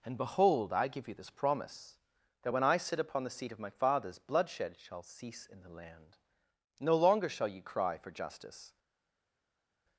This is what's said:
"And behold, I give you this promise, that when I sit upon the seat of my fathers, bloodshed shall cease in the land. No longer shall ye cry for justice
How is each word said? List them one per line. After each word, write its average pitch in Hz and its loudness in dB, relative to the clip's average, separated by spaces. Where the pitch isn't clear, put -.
"And 123 -6
behold, 127 4
I 104 4
give 131 -8
you 113 -8
this - -14
promise, - -2
that 123 -2
when 131 2
I 147 6
sit 170 -4
upon 143 -2
the 123 -6
seat 120 -8
of 104 -12
my 104 -8
fathers, 127 0
bloodshed 127 -2
shall 90 -14
cease - -14
in 98 -20
the 90 -18
land. 82 -16
No 160 4
longer 180 6
shall 117 -2
ye 95 -8
cry 90 -2
for - -12
justice - -12